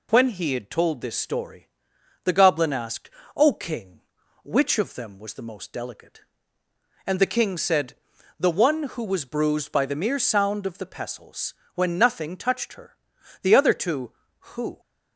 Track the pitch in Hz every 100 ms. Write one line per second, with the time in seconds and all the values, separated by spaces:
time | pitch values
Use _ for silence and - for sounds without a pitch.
0 | _ 233 262 185 160 127 104 - 170 139
1 | 120 - - 131 87 90 _ _ _ _
2 | _ _ - 175 190 151 160 135 117 -
3 | - - - - 311 - - 143 92 90
4 | _ _ _ _ 147 196 294 - 135 -
5 | 110 98 107 - 117 104 - 120 123 113
6 | - - _ _ _ _ _ _ _ _
7 | - 190 185 233 214 180 - 156 143 -
8 | _ _ - _ 180 165 254 311 294 -
9 | 214 190 135 151 151 151 - 143 135 143
10 | 202 277 - 208 202 208 185 - 185 -
11 | 117 - 85 - - _ _ - 180 170
12 | 233 - 156 180 - 247 - - - _
13 | _ _ - - 190 226 277 - 180 143
14 | 127 _ _ _ - - 233 - _ _
15 | _